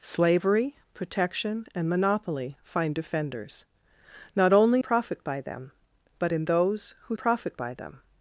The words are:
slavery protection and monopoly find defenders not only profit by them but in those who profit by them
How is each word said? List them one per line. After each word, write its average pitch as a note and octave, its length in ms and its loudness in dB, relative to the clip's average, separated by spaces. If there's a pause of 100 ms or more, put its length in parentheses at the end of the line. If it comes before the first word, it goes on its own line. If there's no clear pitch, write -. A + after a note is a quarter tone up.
slavery F#3+ 720 2 (200)
protection G#3 800 -4
and E3 120 -2
monopoly F3+ 760 -2
find D#3+ 320 -2
defenders D3 680 -6 (680)
not F#3 160 6
only A#3 320 6
profit - 460 -2
by C#3 180 -4
them C3 300 -12 (480)
but E3+ 120 0
in D#3+ 140 0
those F3+ 480 0 (140)
who A3+ 80 -4
profit A3+ 460 -2
by B2 180 -8
them B2+ 300 -14 (200)